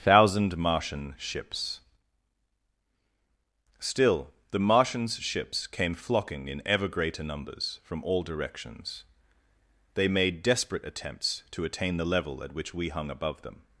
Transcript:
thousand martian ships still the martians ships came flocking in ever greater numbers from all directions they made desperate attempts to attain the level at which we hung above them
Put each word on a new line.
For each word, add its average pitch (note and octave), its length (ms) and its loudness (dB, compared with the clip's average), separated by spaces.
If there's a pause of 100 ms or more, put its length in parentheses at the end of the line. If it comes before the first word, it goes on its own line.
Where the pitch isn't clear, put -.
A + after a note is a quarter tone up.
thousand G2 540 8
martian D#2+ 600 -2
ships - 640 -8 (2000)
still F#2+ 540 2 (180)
the - 80 -2
martians A2+ 600 4
ships - 500 -6
came F2 260 -2
flocking E2+ 540 -2
in C#2 180 -8
ever G2+ 220 2
greater E2 340 -2
numbers D2 640 -8
from D#2+ 200 -8
all F2+ 200 0
directions D2+ 800 -10 (920)
they G2 140 2
made F#2 340 2
desperate A#2+ 440 0
attempts - 680 -6
to E2+ 140 -4
attain F2+ 320 -2
the E2 60 -2
level D2+ 400 -2
at C2+ 80 -12
which D2+ 220 -8
we E2+ 160 -4
hung D2 220 -6
above C#2+ 320 -6
them - 180 -14 (200)